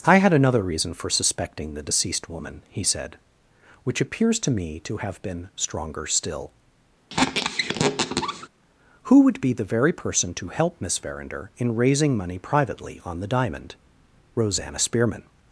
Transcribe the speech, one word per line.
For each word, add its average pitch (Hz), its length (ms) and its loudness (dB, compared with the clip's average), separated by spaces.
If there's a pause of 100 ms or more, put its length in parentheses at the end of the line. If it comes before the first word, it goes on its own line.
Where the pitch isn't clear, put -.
"I 175 140 8
had 190 160 6
another 131 300 6
reason 82 320 -2
for - 160 -6
suspecting - 640 -2
the 76 80 -10
deceased 78 440 -2
woman," 73 440 -12
he 101 120 -6
said, - 340 -2 (680)
"which - 180 -2
appears 226 380 0
to - 120 0
me 82 280 -2
to 107 180 -8
have 95 240 -8
been 90 340 -8
stronger 78 520 -6
still. - 460 -4 (2500)
Who 277 160 10
would 269 200 4
be 127 140 0
the 110 100 -4
very 123 280 2
person 90 420 -2
to 92 140 -8
help 170 320 -2
Miss - 180 -4
Verinder 71 600 -10
in 120 180 0
raising 139 400 4
money 92 240 -4
privately - 640 -2
on 87 160 -8
the 101 80 -6
Diamond? 92 480 -2 (580)
Rosanna 104 460 -2
Spearman. 110 420 0 (280)